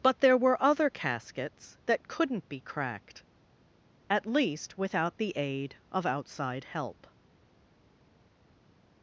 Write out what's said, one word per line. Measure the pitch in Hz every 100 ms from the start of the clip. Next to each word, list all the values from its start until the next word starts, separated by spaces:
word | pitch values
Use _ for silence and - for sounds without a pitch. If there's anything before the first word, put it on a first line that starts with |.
But | 262 254
there | 262 254
were | 254 254
other | 277 302 302
caskets | - 147 120 - - 135 _ - -
that | - 226 -
couldn't | - 302 226 -
be | 135
cracked, | - 151 131 104 - - _ _ _ _ _ _ _ _ _
at | 202
least | 220 262 226 151 -
without | - 190 180 170 -
the | 214
aid | - 143 135 139 - _
of | 190
outside | 175 135 135 - 135 127
help. | - 170 123 - - _ _ _ _ _ _ _ _ _ _ _ _ _ _ _ _ _ _ _